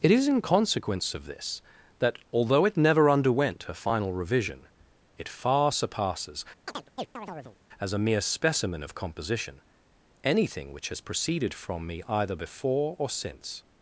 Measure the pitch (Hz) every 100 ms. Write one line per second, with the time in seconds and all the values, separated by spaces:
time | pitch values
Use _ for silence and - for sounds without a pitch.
0 | 160 233 277 269 - 196 220 - - 95
1 | - 85 71 71 - - - - - _
2 | 123 - _ 120 117 139 202 170 156 160
3 | 147 143 135 123 139 - - - 117 113
4 | 98 92 87 127 95 67 - _ - _
5 | _ - - - 127 139 147 - 113 -
6 | 98 87 - 73 - - - - - -
7 | - 240 208 160 127 101 _ - 98 104
8 | 107 107 - - 160 156 98 82 73 -
9 | 90 80 78 113 - 67 _ _ _ _
10 | _ _ 131 202 190 - 69 69 - -
11 | - 104 - 170 107 - - 85 82 82
12 | - 107 101 87 - - 131 131 151 -
13 | 139 - 87 - - - _ _